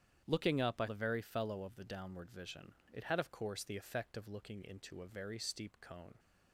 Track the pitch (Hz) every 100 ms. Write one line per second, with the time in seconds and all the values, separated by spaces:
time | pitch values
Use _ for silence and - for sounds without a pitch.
0 | _ _ - 160 175 143 123 117 110 104
1 | 113 117 110 113 110 101 95 - 95 98
2 | 95 92 87 92 87 - 90 - _ -
3 | - 170 151 - 107 98 - 98 - 120
4 | - 113 107 101 - 104 - 98 - 92
5 | 90 104 98 110 - - 107 - - 87
6 | 95 - _ _ _